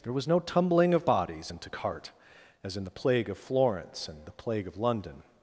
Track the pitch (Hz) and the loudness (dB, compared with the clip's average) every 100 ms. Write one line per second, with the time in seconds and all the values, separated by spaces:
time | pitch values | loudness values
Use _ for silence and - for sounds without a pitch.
0 | 117 131 131 175 175 180 180 170 175 170 | -4 -4 2 0 4 2 4 6 6 4
1 | 165 104 85 80 - 85 - - 104 82 | 4 2 0 -8 -12 -14 -12 -6 -6 -6
2 | - _ - - - _ 98 95 95 - | -12 _ -20 -20 -20 _ -10 -8 -10 -4
3 | 139 123 101 95 - 131 131 92 78 - | 0 0 0 -8 -2 2 2 0 -8 -14
4 | - 78 78 - - 110 92 87 120 113 | -14 -14 -18 -12 -6 -4 -6 -2 -2 -2
5 | 85 71 - _ | -6 -16 -20 _